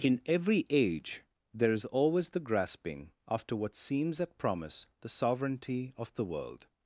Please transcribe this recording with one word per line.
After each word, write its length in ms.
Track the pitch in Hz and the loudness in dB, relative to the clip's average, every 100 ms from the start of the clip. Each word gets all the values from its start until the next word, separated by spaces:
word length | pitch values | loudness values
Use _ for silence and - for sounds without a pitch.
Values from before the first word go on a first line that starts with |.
In 180 | 135 127 | 2 0
every 400 | - 175 175 214 - | 2 0 4 2 4
age 500 | 147 107 80 - - _ _ _ | 4 4 0 -6 -14 _ _ _
there 180 | 110 117 | 2 2
is 140 | 110 | 2
always 440 | 107 127 151 175 170 | 0 2 4 2 0
the 100 | - | -6
grasping 720 | 135 107 90 - 82 71 76 _ - | 0 2 2 -4 -8 -8 -12 _ -6
after 280 | 113 - | -6 -2
what 200 | 110 104 | -4 -4
seems 440 | - - 139 160 160 | -6 -4 0 0 -2
at 200 | 175 _ | -6 _
promise 480 | 120 90 78 - - _ | -2 -2 -6 -12 -16 _
the 80 | 123 | -10
sovereignty 840 | - 135 127 135 135 - 127 127 | -2 0 0 -2 -4 -4 -6 -6
of 160 | - 117 | -10 -8
the 100 | - | -4
world. 400 | 98 76 62 60 - _ | -4 -4 -6 -12 -20 _